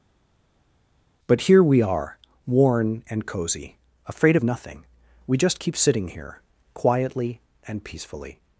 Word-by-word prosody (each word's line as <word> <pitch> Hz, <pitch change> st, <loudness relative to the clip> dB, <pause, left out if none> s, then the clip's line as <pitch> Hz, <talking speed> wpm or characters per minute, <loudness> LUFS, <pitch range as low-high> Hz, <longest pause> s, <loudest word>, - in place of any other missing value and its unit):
But 120 Hz, 0 st, +3 dB
here 190 Hz, +4 st, +7 dB
we 135 Hz, -8 st, +4 dB
are 110 Hz, -, -4 dB, 0.3 s
worn 120 Hz, -3 st, +1 dB
and 110 Hz, -1 st, -6 dB
cozy, 85 Hz, -4 st, -6 dB, 0.3 s
afraid 160 Hz, +1 st, +2 dB
of 165 Hz, -, +1 dB
nothing. 115 Hz, -11 st, -6 dB, 0.4 s
We 130 Hz, -, 0 dB
just 180 Hz, +5 st, 0 dB
keep 170 Hz, -3 st, -6 dB
sitting 110 Hz, -11 st, +2 dB
here, -, -, -16 dB, 0.3 s
quietly 125 Hz, -1 st, -2 dB, 0.3 s
and 105 Hz, -1 st, -10 dB
peacefully. -, -, -14 dB
120 Hz, 125 wpm, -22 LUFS, 110-135 Hz, 0.4 s, here